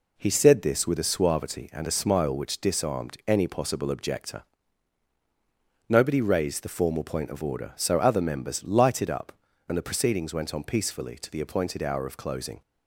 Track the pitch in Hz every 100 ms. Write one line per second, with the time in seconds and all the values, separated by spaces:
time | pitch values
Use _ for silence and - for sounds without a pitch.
0 | _ _ 104 - 151 127 76 67 - 85
1 | - - 87 80 - - - - 80 -
2 | 104 95 73 67 69 - 98 87 78 65
3 | 62 - - 107 87 - 73 73 69 65
4 | - 65 - 52 - _ _ _ _ _
5 | _ _ _ _ _ _ _ _ _ 113
6 | 131 143 107 87 73 - - - 85 80
7 | 73 82 76 71 76 60 60 - - 87
8 | 123 107 85 69 65 67 - 107 127 -
9 | 90 73 - _ _ _ - 85 - -
10 | 123 101 80 82 80 78 - 117 - -
11 | 62 58 - 78 73 98 90 - 76 69
12 | 67 - 73 65 64 53 _ _